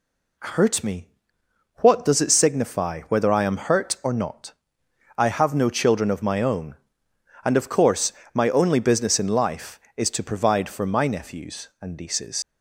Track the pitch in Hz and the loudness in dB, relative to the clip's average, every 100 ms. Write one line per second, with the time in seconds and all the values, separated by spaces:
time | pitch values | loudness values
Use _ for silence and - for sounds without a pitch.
0 | _ _ _ _ - - 214 - 110 90 | _ _ _ _ -8 0 2 2 -6 -8
1 | - _ _ _ _ _ _ _ 240 220 | -12 _ _ _ _ _ _ _ 4 4
2 | - 139 151 - 160 139 117 - 87 82 | 2 0 2 2 2 0 -4 -2 -4 -6
3 | - 110 104 104 101 95 - - - - | -2 2 4 2 2 -2 0 -2 0 -6
4 | 131 120 85 - - _ _ _ _ _ | -4 -4 -4 -8 -20 _ _ _ _ _
5 | _ - 117 - 156 143 120 - 127 110 | _ 0 0 2 0 2 0 2 2 2
6 | 104 98 104 98 127 98 78 - _ _ | 2 0 0 0 0 -2 -6 -16 _ _
7 | _ _ _ - 117 127 - - 147 98 | _ _ _ -6 0 0 0 2 4 4
8 | - - - 123 117 135 180 139 120 117 | -4 -8 -6 -2 2 2 2 2 2 2
9 | 113 - 98 110 110 80 - - _ - | 0 -2 0 0 0 -4 -14 -20 _ -6
10 | 113 - 101 104 110 104 92 - 98 107 | -6 -6 -8 0 2 2 -2 -6 -2 -2
11 | 143 95 - 85 - - - _ 92 80 | -2 -4 -10 -14 -12 -14 -18 _ -14 -12
12 | 82 - 58 - - _ | -8 -8 -8 -10 -10 _